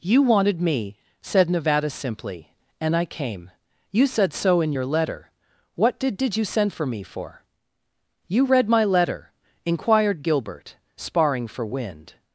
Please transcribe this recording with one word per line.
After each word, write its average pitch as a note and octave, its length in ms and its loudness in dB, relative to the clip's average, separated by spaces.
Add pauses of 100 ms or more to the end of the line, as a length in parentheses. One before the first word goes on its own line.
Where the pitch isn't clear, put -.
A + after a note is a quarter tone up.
"You A#3 200 4
wanted G3+ 360 2
me," C3 380 -2 (240)
said F#3 260 2
Nevada D3+ 440 0
simply, G2+ 640 -8 (240)
"and D#3+ 180 0
I F3 80 0
came. G2+ 460 -8 (400)
You B3 160 2
said G3 260 0
so F3+ 260 2
in D#3 140 0
your C3 140 -2
letter. C#3 460 -4 (440)
What A#3 240 0
did B3+ 180 -2
did B3+ 200 -2
you A3 80 0
send G#3 280 -2
for D3 140 -4
me A2 160 -4
for?" E2+ 400 -12 (880)
"You A#3 160 2
read B3+ 240 4
my A3+ 160 4
letter?" F3 480 0 (320)
inquired G3+ 580 2
Gilbert, B2 540 -4 (220)
sparring C3+ 500 -2
for A#2 180 -6
wind. G#2 480 -8 (220)